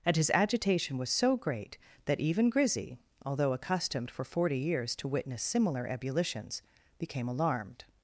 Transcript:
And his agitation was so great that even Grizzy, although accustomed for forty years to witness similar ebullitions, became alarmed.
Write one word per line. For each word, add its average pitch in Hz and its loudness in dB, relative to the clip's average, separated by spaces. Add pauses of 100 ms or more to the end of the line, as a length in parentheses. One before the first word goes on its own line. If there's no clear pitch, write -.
And 170 4
his 156 4
agitation 190 2
was 127 -4
so 254 2
great 120 -6 (280)
that 147 2
even 175 4
Grizzy, 226 0 (280)
although 139 2
accustomed 127 -2
for - -8
forty 170 0
years 131 -2
to - -8
witness 131 -2
similar 156 0
ebullitions, 127 -2 (360)
became 123 -4
alarmed. 123 -2 (200)